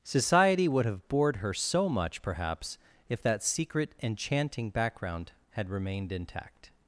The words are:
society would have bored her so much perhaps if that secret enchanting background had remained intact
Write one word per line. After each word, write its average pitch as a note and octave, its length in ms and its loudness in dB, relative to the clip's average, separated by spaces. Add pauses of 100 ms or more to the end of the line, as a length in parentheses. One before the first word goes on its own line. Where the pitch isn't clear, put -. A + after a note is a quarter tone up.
society F#3 640 4
would C3 180 2
have G2 220 -4
bored C#3+ 300 2
her F#2+ 160 -4
so F#3 340 0
much F#2 340 -2
perhaps E2 560 -6 (320)
if A#2+ 140 -4
that A2 200 2
secret D3+ 600 -2
enchanting A#2+ 680 -2
background F#2+ 640 -4 (180)
had G2 200 -6
remained F#2+ 420 -4
intact - 580 -8 (160)